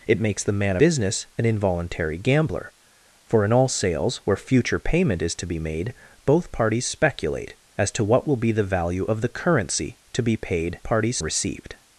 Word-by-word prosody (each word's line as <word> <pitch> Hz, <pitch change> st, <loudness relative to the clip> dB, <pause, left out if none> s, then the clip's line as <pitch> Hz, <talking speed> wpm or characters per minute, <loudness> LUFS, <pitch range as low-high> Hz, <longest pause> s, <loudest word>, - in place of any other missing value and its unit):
It -, -, +4 dB
makes 105 Hz, -3 st, -1 dB
the -, -, 0 dB
man 100 Hz, -2 st, 0 dB
business 140 Hz, -, +3 dB
an 120 Hz, -, 0 dB
involuntary 90 Hz, -7 st, -1 dB
gambler, 140 Hz, -, 0 dB, 0.5 s
for 110 Hz, -3 st, +4 dB
in 100 Hz, -, +1 dB
all 130 Hz, +2 st, +6 dB
sales -, -, 0 dB
where 100 Hz, -, +2 dB
future 125 Hz, +4 st, +1 dB
payment 160 Hz, -, +1 dB
is 85 Hz, -, -1 dB
to 95 Hz, -, -7 dB
be 85 Hz, -2 st, -5 dB
made 80 Hz, +10 st, -5 dB, 0.3 s
both 160 Hz, +6 st, +3 dB
parties 115 Hz, +2 st, 0 dB
speculate -, -, -1 dB, 0.2 s
as -, -, +1 dB
to -, -, 0 dB
what 120 Hz, +5 st, +3 dB
will 140 Hz, -4 st, +1 dB
be 115 Hz, 0 st, +1 dB
the 110 Hz, -1 st, +1 dB
value 90 Hz, -1 st, -2 dB
of 110 Hz, 0 st, -2 dB
the 125 Hz, -, +1 dB
currency -, -, 0 dB
to 130 Hz, -, -1 dB
be 115 Hz, -2 st, +2 dB
paid 85 Hz, -4 st, -4 dB
parties 115 Hz, +2 st, 0 dB
received. 80 Hz, -, -3 dB
110 Hz, 185 wpm, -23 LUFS, 95-125 Hz, 0.5 s, all